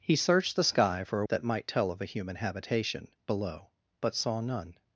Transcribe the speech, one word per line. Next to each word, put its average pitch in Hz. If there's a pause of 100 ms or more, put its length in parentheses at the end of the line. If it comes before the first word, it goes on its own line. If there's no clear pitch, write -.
He 160
searched 180
the 180
sky 95
for 101
a 104
that -
might 117
tell 101
of 92
a 98
human 95
habitation, 98 (180)
below, 98 (320)
but 113
saw 113
none. 110 (160)